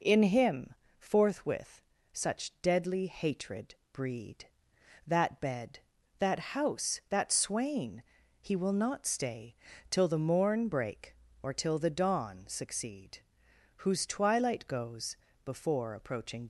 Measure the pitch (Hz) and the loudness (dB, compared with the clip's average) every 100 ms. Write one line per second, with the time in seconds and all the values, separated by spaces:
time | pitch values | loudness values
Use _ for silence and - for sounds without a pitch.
0 | 165 214 202 226 247 135 - - _ _ | 6 6 8 6 4 2 -8 -18 _ _
1 | - 208 208 185 - 113 - - _ _ | 2 4 4 2 -4 -4 -6 -20 _ _
2 | _ - 160 - - _ 180 180 175 190 | _ -4 -4 -4 -10 _ 2 2 2 -4
3 | 190 - 160 131 - 104 107 - _ - | -4 -2 -2 -2 -8 -10 -12 -20 _ -6
4 | 131 120 101 - - _ _ _ - - | -4 -4 -10 -16 -20 _ _ _ -20 -20
5 | - 170 170 - 139 123 117 - _ _ | 0 2 2 0 -4 -4 -10 -16 _ _
6 | _ _ 190 160 - 269 294 117 - - | _ _ 0 0 -4 -2 -2 0 -4 -6
7 | _ 202 - - - 208 269 285 117 107 | _ -2 2 0 2 -2 -2 -2 -4 -8
8 | - _ _ _ - 190 185 202 233 277 | -18 _ _ _ -2 0 0 0 -2 -2
9 | - - 131 117 113 _ - - - - | -6 -4 -4 -6 -14 _ -20 -20 -4 2
10 | 180 160 156 175 202 214 226 143 110 - | 4 4 4 4 4 2 0 0 -2 -6
11 | - - _ - 131 135 165 156 165 151 | -20 -20 _ -10 -6 -2 -2 0 0 2
12 | 185 180 107 95 98 - 131 - 120 98 | 2 2 -2 -10 -12 -10 -8 -8 -8 -12
13 | 95 - _ _ _ _ _ _ 190 180 | -18 -20 _ _ _ _ _ _ -2 0
14 | - - 202 233 247 226 - 127 117 113 | -2 2 4 4 2 -2 -4 -4 -4 -8
15 | - - _ _ - 127 170 139 113 104 | -10 -12 _ _ -10 -4 -2 0 -2 -8
16 | - 123 - 117 | -6 -8 -6 -10